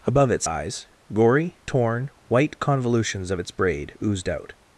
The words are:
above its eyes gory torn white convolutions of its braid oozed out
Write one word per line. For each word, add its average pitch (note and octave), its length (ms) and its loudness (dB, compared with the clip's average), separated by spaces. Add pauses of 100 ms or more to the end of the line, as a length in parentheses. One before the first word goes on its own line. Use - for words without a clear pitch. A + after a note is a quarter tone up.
above C3+ 240 2
its E2 180 0
eyes D#2+ 420 -6 (260)
gory B2 520 4
torn A#2+ 460 -2 (180)
white C3 300 2
convolutions A#2 720 0
of F2+ 100 -2
its F2 120 -8
braid D2+ 520 -2
oozed G2+ 260 -2
out - 260 -8 (240)